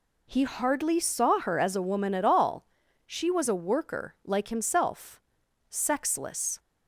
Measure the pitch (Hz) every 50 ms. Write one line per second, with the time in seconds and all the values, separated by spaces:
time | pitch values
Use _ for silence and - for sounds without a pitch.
0 | _ _ _ _ _ _ - 254 277 254 - - 226 254 285 262 311 320 330 339
1 | - - - - 240 285 392 392 - 202 170 147 156 196 190 202 180 185 202 202
2 | 196 196 196 185 185 240 349 349 196 120 - - _ _ _ _ _ _ _ _
3 | _ _ - - 330 339 359 349 285 233 202 180 165 180 226 311 320 - - -
4 | - - _ _ _ - 190 202 208 - 226 226 214 - - 359 294 - - -
5 | - - - _ _ _ _ _ _ _ _ _ _ _ - - - - 196 180
6 | - - - 143 135 - - - - - - - _ _ _ _ _